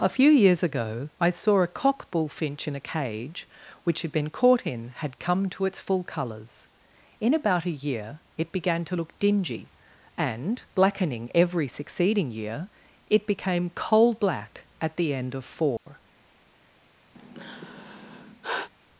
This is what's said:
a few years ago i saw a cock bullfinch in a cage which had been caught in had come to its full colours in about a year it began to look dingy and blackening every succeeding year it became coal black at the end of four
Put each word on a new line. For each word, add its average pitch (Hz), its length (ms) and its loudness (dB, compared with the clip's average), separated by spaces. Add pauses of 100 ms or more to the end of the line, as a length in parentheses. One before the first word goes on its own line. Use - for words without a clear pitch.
a 190 60 2
few 285 220 6
years 196 320 6
ago 127 460 -2 (100)
i 175 100 4
saw 202 320 2
a 175 60 2
cock - 420 -2
bullfinch 151 580 -2
in 143 80 -4
a 139 120 -10
cage 131 600 -6 (360)
which 165 180 0
had 160 100 -6
been 151 200 -2
caught 247 340 4
in 120 300 -6
had 139 240 -6
come 190 300 0
to 190 160 -4
its 190 140 -4
full 185 240 0
colours 113 640 -8 (520)
in 240 160 2
about 185 320 0
a 160 100 -2
year 127 420 -4 (160)
it - 160 -4
began 170 340 0
to 180 100 -4
look 165 260 -6
dingy 170 540 0 (440)
and 143 460 -2 (140)
blackening 160 580 2
every 175 320 2
succeeding 175 640 -2
year 110 380 -6 (420)
it 208 160 4
became 180 440 -2
coal 226 440 4
black 139 520 -4 (140)
at 160 180 -2
the 160 140 0
end 127 220 -4
of 135 100 -8
four 143 540 -4 (3000)